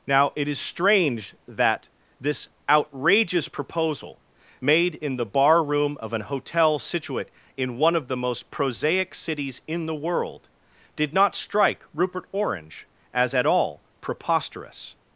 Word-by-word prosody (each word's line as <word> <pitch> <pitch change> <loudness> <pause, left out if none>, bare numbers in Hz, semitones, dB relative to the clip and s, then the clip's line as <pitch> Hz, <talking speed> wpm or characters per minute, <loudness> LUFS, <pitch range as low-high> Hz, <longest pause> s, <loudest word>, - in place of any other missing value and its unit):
Now 140 0 +4
it 145 -1 -2
is 145 -2 -1
strange 170 - +2
that - - 0 0.3
this 145 +2 -2 0.2
outrageous 160 +5 +3
proposal, 155 +1 -4 0.4
made 155 +5 +4
in 145 -4 -4
the 120 -2 -2
bar 145 +9 +5
room 145 -1 0
of 110 0 -8
an 110 -1 -2
hotel 150 +5 +1
situate 170 0 -4 0.3
in 125 -2 -3
one 165 +4 +4
of 150 -6 -1
the 130 - -2
most 125 -1 -4
prosaic 155 +7 0
cities 145 -6 -2
in 165 +1 -4
the 160 - -3
world, 165 +4 -4 0.5
did 150 -1 -1
not 195 +1 +4
strike 205 -1 +2
Rupert 180 +3 -2
Orange 90 - -4 0.2
as 125 +1 +1
at 125 - +3
all - - +1 0.2
preposterous. - - -4
150 Hz, 145 wpm, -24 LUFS, 135-170 Hz, 0.5 s, bar